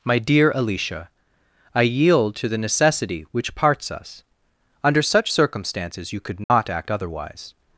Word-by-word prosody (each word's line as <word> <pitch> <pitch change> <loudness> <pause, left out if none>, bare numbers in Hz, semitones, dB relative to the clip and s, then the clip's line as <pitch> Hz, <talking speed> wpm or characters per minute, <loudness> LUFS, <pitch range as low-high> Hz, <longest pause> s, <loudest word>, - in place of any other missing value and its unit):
My 120 0 +2
dear 150 +6 +4
Alicia, 110 -8 -4 0.7
I 120 - +4
yield 120 -3 +3
to 120 - -4
the 110 - -3
necessity 110 - +1
which 120 0 -4
parts 150 -2 +1
us. - - -13 0.6
Under 150 +1 +4
such 210 +8 +2
circumstances 95 - -2
you 105 - -7
could 100 -1 -10
not 110 0 +1
act 85 -3 -6
otherwise. 85 -8 -8
115 Hz, 145 wpm, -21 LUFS, 100-145 Hz, 0.7 s, dear